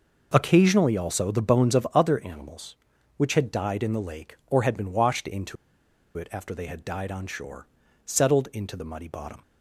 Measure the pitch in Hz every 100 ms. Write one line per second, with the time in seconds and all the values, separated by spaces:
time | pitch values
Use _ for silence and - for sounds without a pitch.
0 | _ _ _ 139 - 170 190 202 147 104
1 | 85 - 95 107 110 123 123 127 - 143
2 | 165 143 - 78 71 82 - _ _ _
3 | _ - 143 156 120 107 101 101 113 113
4 | 92 78 80 - _ 135 127 110 95 95
5 | 120 - - 98 90 - _ _ _ _
6 | _ - 85 101 - 90 85 85 - 95
7 | 98 95 95 - 69 67 - _ _ _
8 | - - 135 143 131 110 98 92 80 78
9 | 82 76 73 - _ _